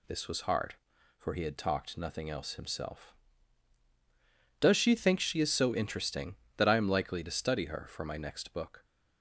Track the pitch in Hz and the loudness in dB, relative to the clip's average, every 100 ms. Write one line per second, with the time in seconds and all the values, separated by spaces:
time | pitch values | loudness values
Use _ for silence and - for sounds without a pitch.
0 | _ - - 82 - 90 - - _ _ | _ -8 -6 -6 0 0 -2 -12 _ _
1 | _ _ - 78 78 73 90 71 - - | _ _ -6 -2 -4 -2 -2 -2 -4 -8
2 | 82 80 78 73 - - 73 - - - | -6 -6 -6 -6 -8 -10 -8 -6 -8 -10
3 | - _ _ _ _ _ _ _ _ _ | -20 _ _ _ _ _ _ _ _ _
4 | _ _ _ _ _ _ 196 202 240 233 | _ _ _ _ _ _ 6 6 4 6
5 | 190 185 - 160 151 - 127 110 110 - | 4 2 0 0 0 2 2 2 -2 -2
6 | - - 76 - _ - 104 113 101 95 | -4 -4 -8 -10 _ 2 4 6 4 2
7 | 92 90 82 - - 123 80 - - - | 0 -6 -4 -4 0 0 -2 -6 -8 -8
8 | 78 78 73 - - 87 80 - _ _ | -6 -4 -6 -8 -10 -8 -8 -12 _ _
9 | _ _ | _ _